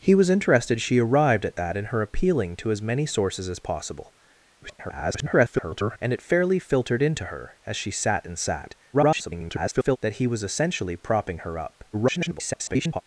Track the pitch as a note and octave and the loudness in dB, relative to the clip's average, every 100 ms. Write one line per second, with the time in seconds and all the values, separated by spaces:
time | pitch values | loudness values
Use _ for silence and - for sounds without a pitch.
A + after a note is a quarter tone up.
0 | - F#3+ F3+ F#3+ F#3+ B2+ - A2+ - B2 | 6 6 6 4 6 4 4 -2 2 2
1 | A2+ C#3 D3+ A2 F#2 - F2 G2 G#2 A2+ | 4 4 4 2 0 -4 -4 -4 -2 -2
2 | G#2 - F#3 D#3 F2+ F2 A2+ G#2 A2 B2 | 0 2 2 2 0 -4 -2 -2 -2 -2
3 | D3+ - F#2+ - F#2 F2 - D#2+ - D2+ | 0 0 0 -2 -6 -6 -6 -6 -6 -12
4 | - _ _ _ _ _ - - - - | -14 _ _ _ _ _ -20 -14 -12 -6
5 | - - D3 E3 A#2+ - E2 - G#2 - | -6 -4 0 2 2 0 -6 -4 -4 -2
6 | B2 B2 - F3 F3+ F#3+ - C3+ A#2+ A#2+ | -4 -4 0 0 2 0 2 0 2 0
7 | D3 D#3 F2+ D2+ A#1+ - - G#2+ G#2 - | 0 0 -6 -10 -12 -14 -8 -6 -6 -2
8 | - F#2+ - E2+ - D2+ C#2 - _ C3 | 0 0 -4 -6 -4 -4 -8 -20 _ 4
9 | D3+ D#3+ - E2+ E2 - - - C3+ C3 | 4 4 -2 -8 -6 -4 -2 0 0 0
10 | A2 G2+ B2 A#2 G2+ - E3+ - F#2 F2 | -2 0 -2 0 -4 -2 -2 0 -4 -6
11 | - A2 G2 E2 F2 E2 D#2 _ - G#2 | 0 0 0 -8 -8 -8 -8 _ -8 0
12 | A#2+ F3 E3+ D#2 - - - C3+ E3 - | 0 2 -4 -4 -8 -8 -2 -2 -2 -6